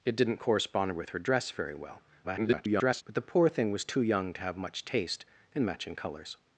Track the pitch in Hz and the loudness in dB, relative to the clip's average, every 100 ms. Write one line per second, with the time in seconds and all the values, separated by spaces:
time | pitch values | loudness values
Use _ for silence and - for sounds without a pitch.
0 | - 113 117 107 - 104 - 101 95 85 | -2 2 2 2 2 2 2 0 0 -2
1 | 82 90 90 131 - - 76 73 73 73 | -6 -4 2 2 0 -6 -6 -6 -12 -14
2 | _ _ 92 95 110 - 104 104 127 123 | _ _ -8 -2 0 0 2 4 4 2
3 | - 117 - 180 165 151 110 101 - 139 | -2 -6 0 4 4 4 0 0 -2 0
4 | 113 101 92 87 92 90 90 - - 120 | 2 2 0 -6 -8 -6 -8 -8 -4 -2
5 | 87 - - _ _ 151 107 80 - 85 | -2 -8 -12 _ _ -2 -2 -2 -8 -8
6 | 90 76 82 - _ | -8 -10 -14 -18 _